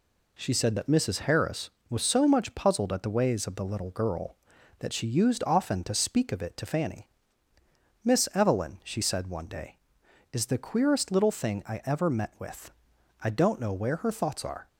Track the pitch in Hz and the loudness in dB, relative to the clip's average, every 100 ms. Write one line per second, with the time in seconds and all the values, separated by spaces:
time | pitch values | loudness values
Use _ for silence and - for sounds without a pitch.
0 | _ _ _ - - 123 120 104 - 151 | _ _ _ -8 -4 0 0 0 2 2
1 | - 101 - 156 85 - - _ _ 117 | 2 -2 0 2 0 -4 -12 _ _ -4
2 | - 247 294 277 - - 196 190 98 95 | 0 4 4 4 0 0 2 2 -2 -2
3 | 107 110 127 113 104 95 95 101 92 - | -2 0 2 0 -4 -6 -4 -4 -6 -2
4 | 113 85 85 - _ - - _ - - | -2 -2 -6 -12 _ -20 -20 _ -8 -4
5 | 113 131 233 226 - 170 - 95 87 104 | 0 4 4 2 2 2 2 -4 -2 -2
6 | - 240 254 95 87 - - 156 143 - | 0 0 0 -4 -6 -6 -4 -2 -2 -6
7 | - _ _ _ _ _ _ _ _ _ | -18 _ _ _ _ _ _ _ _ _
8 | 233 254 - 185 202 110 76 - - - | 2 2 2 4 4 4 0 -8 -8 -4
9 | - 92 92 85 80 - 80 _ _ _ | -2 -2 -4 -8 -8 -10 -12 _ _ _
10 | _ _ _ 123 - 131 - 226 277 285 | _ _ _ -6 -2 -2 0 2 4 2
11 | - 190 214 - 117 101 - 113 - 151 | 2 2 2 2 -2 -2 -4 -6 -2 0
12 | 175 117 101 _ 90 - - _ _ _ | 2 0 -2 _ -10 -10 -18 _ _ _
13 | _ _ 110 107 185 - 113 92 110 160 | _ _ -2 4 2 2 -4 -2 -2 0
14 | 226 214 156 - 135 139 - | -2 -2 -4 -4 -8 -10 -12